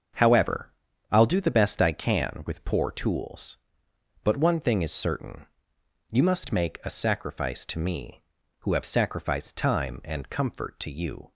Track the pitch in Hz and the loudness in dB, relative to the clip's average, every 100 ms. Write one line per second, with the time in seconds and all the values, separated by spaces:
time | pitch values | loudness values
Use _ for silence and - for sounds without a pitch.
0 | _ - 117 117 - - - _ _ _ | _ 2 4 6 4 -4 -8 _ _ _
1 | _ 107 113 185 175 117 104 - 85 80 | _ 4 4 4 2 4 2 2 0 2
2 | - 98 67 - - 80 - 92 69 - | 0 0 -2 -6 -8 -6 -2 0 0 -2
3 | 117 78 - - - - _ _ _ _ | -2 -2 -4 -4 -4 -6 _ _ _ _
4 | _ _ - 117 165 170 - 104 80 - | _ _ 0 2 2 2 2 2 2 0
5 | 87 69 - - - _ _ _ _ _ | 0 -2 -8 -14 -18 _ _ _ _ _
6 | _ 113 180 180 - 98 85 - - - | _ 2 2 0 0 0 -2 -4 -4 0
7 | 113 104 73 - 67 - - 82 85 80 | 0 0 -6 -4 -4 -4 -4 -2 -2 -4
8 | 58 - _ _ _ _ - 80 - 120 | -8 -18 _ _ _ _ -2 0 2 2
9 | 107 - - 73 - - 143 101 67 62 | 0 -2 -4 -4 -4 -2 0 0 -2 -8
10 | - 76 67 - 135 - 58 _ - 71 | -8 -8 -6 -4 -4 -4 -10 _ -8 -4
11 | 82 50 - | -6 -6 -14